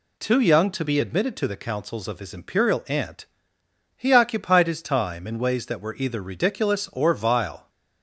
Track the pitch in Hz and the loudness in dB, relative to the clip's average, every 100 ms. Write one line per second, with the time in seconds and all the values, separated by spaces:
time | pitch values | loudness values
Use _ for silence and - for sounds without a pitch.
0 | _ _ - 254 214 156 190 - 147 147 | _ _ 0 2 6 6 4 -2 -2 0
1 | 107 143 247 - 123 98 - 104 - 113 | 0 -2 -2 -4 -4 -4 -6 -6 -6 -8
2 | 98 95 98 90 - 185 233 131 - 147 | -8 -10 -10 -12 -4 0 2 0 -2 -4
3 | 85 - - _ _ _ _ _ _ _ | -4 -10 -20 _ _ _ _ _ _ _
4 | 262 254 233 214 - 180 170 160 - 135 | 4 4 4 -2 4 4 4 -2 -2 0
5 | 95 87 98 113 127 127 - 110 107 - | 0 -6 -6 -2 0 -2 -4 -6 -6 -4
6 | 135 110 92 92 196 202 214 202 - - | -4 -4 -6 -2 -2 0 -2 -2 -4 0
7 | 156 120 113 123 92 60 _ _ _ _ | 0 2 2 2 0 -8 _ _ _ _